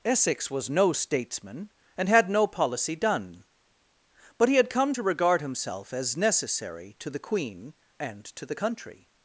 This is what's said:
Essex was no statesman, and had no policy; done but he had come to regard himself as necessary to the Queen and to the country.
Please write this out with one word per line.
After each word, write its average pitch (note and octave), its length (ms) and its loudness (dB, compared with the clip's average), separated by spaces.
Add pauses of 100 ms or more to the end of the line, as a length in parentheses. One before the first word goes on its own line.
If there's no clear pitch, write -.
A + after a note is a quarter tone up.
Essex - 460 0
was C3 200 -4
no F3 240 4
statesman, C3 760 -4 (240)
and F#3 140 -2
had G#3+ 200 6
no G#3 180 4
policy; D#3+ 480 0
done A2+ 480 -2 (920)
but A#3+ 120 6
he C#4 60 4
had B3+ 160 6
come C#4 220 2
to B3 100 -4
regard F3 380 4
himself B2 520 -6
as B2+ 240 -4
necessary G#2 840 -2
to - 100 -6
the D3 80 -6
Queen B2+ 560 -4 (240)
and G#2+ 260 -8
to - 220 -14
the C#3+ 80 -6
country. F3+ 560 -6 (160)